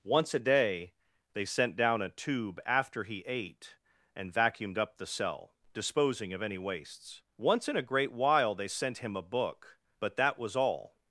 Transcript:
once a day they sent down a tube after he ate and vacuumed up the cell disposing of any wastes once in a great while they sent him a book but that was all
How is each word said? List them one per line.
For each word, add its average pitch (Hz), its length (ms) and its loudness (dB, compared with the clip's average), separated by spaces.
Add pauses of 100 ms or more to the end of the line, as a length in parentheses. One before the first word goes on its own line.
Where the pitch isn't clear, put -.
once 147 300 2
a 143 60 2
day 110 520 4 (420)
they 104 120 -2
sent 120 300 0
down 117 260 4
a 92 80 -2
tube 113 560 -4
after 123 380 0
he 98 240 -8
ate 123 480 -10 (400)
and 92 180 -8
vacuumed 107 440 2
up 107 200 -2
the 92 80 -8
cell - 480 -6 (200)
disposing 113 600 -2
of 92 80 -6
any 104 160 -4
wastes 92 640 -8 (160)
once 185 320 2
in 294 60 -4
a 175 80 2
great 135 280 0
while 127 440 4
they 101 120 -4
sent 131 300 -4
him 107 180 -6
a 95 60 -4
book 95 560 -4 (220)
but 107 160 -4
that 139 240 2
was 113 160 -6
all 101 400 0 (160)